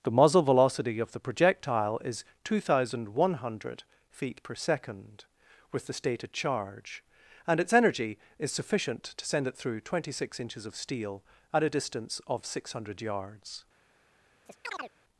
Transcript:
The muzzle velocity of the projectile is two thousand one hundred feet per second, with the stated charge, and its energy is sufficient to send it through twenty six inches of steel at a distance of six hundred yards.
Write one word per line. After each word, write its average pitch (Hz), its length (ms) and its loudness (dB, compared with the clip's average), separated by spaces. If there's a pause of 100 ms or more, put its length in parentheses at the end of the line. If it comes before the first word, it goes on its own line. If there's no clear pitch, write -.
The 123 80 2
muzzle 147 300 8
velocity 127 560 4
of 113 140 -2
the - 80 -10
projectile 120 840 2
is 117 220 -6 (180)
two 214 160 0
thousand 127 500 0
one 160 260 2
hundred 110 480 -8 (260)
feet - 320 -8
per - 140 -12
second, 107 720 -4 (460)
with - 140 -4
the - 80 -8
stated 123 400 -4
charge, 110 720 -4 (420)
and 165 140 2
its 175 120 0
energy 156 460 4 (220)
is 139 120 -4
sufficient - 520 -2 (140)
to - 100 -12
send 147 180 0
it 127 80 -2
through 110 280 -6
twenty 156 380 -6
six - 200 -6
inches 113 260 -8
of 107 100 -10
steel 104 480 -6 (300)
at 156 100 4
a 156 60 2
distance 127 560 -4
of 120 220 -4
six - 260 -8
hundred 104 260 -8
yards. 104 640 -8 (1600)